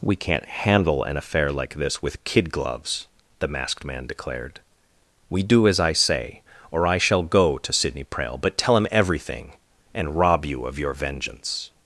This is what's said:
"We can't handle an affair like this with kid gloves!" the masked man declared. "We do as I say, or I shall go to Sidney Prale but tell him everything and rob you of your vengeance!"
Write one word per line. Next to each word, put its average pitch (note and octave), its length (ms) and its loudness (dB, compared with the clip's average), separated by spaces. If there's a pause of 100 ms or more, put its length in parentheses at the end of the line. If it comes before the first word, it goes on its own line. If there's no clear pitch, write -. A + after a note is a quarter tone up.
"We G2+ 120 2
can't - 300 -2
handle E2+ 580 2
an C#2+ 140 -4
affair D2 340 0
like C2+ 240 -6
this D2 260 -4
with - 220 -8
kid F2+ 280 2
gloves!" B1+ 560 -6 (320)
the D#2+ 80 -2
masked C#2 360 -6
man B1+ 240 -8
declared. B1 520 -10 (720)
"We G2 140 -2
do A2+ 240 6
as F#2+ 120 4
I E2 140 2
say, - 480 -2 (300)
or E2+ 160 2
I F2+ 100 2
shall F2+ 260 2
go E2 340 4
to - 160 -6
Sidney C2+ 300 -2
Prale B1+ 360 -8
but - 180 0
tell A#2+ 200 4
him G#2+ 140 4
everything - 600 0 (400)
and D#2 240 -4
rob E2+ 280 4
you C2 200 -6
of C#2 140 -6
your C#2+ 140 -2
vengeance!" - 800 -8 (140)